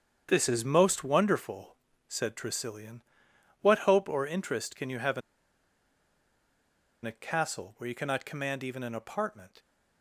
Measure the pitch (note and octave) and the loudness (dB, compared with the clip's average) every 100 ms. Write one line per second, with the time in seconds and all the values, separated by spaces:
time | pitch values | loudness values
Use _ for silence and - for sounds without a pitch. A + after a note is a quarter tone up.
0 | _ _ - F3+ - A#2 A#2 D#3 F#3+ - | _ _ 0 2 4 0 4 6 6 4
1 | C3+ D3 G#3 D#3+ - F#2+ F2+ - _ _ | 2 4 4 2 0 -12 -14 -20 _ _
2 | _ - A2+ - A#2 - A#2+ G#2+ G#2+ A#2+ | _ -4 -4 -4 -6 -6 -6 -10 -14 -18
3 | _ _ _ _ _ _ G3 G#3 - G3 | _ _ _ _ _ _ 4 6 6 6
4 | G3 C#3+ C#3 F3 - A#2+ - - C3 B2+ | 4 -2 -2 -4 -2 -4 -4 -8 -6 -2
5 | C3+ C3 - _ _ _ _ _ _ _ | -2 -2 -8 _ _ _ _ _ _ _
6 | _ _ _ _ _ _ _ _ _ _ | _ _ _ _ _ _ _ _ _ _
7 | A#2 - - E3 D3+ - F#2+ - A#2+ A#2+ | -10 -10 -4 -2 -2 -4 -12 -10 -10 -6
8 | C#3+ C3+ - D3 C#3 C3+ C3 B2+ A#2+ A2+ | -4 -4 -4 -6 -4 -4 -6 -8 -8 -8
9 | - - G#3 - F#2 - _ _ _ _ | -6 -4 -4 -6 -20 -20 _ _ _ _